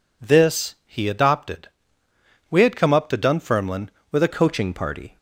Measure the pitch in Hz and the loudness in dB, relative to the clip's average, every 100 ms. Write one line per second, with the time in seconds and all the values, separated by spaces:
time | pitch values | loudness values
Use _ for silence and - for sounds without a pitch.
0 | _ _ 110 151 160 - - - _ - | _ _ 4 4 4 0 -10 -14 _ -6
1 | 104 101 139 131 - 82 - _ _ _ | -4 0 0 0 -6 -14 -16 _ _ _
2 | _ _ _ _ _ 160 233 - 160 147 | _ _ _ _ _ 2 2 2 2 2
3 | - 120 127 160 - 110 95 92 101 _ | 0 -2 0 -2 0 -2 -2 -8 -10 _
4 | _ 147 165 - 160 - 95 90 80 73 | _ -2 -2 0 -2 0 -6 -6 -8 -8
5 | - _ | -14 _